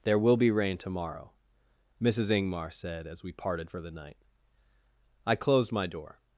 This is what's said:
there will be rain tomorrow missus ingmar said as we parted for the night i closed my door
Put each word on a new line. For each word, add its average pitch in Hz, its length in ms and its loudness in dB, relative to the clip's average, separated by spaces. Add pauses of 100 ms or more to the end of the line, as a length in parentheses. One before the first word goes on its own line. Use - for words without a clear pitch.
there 104 160 4
will 117 180 6
be 120 120 6
rain 101 300 2
tomorrow 82 540 -8 (640)
missus 113 320 2
ingmar 92 420 0
said 82 320 -8
as 80 160 -12
we 90 100 -10
parted 82 380 -6
for 90 140 -12
the 82 100 -12
night 76 260 -16 (1080)
i 117 80 2
closed 131 380 2
my 98 140 0
door 82 340 -12 (160)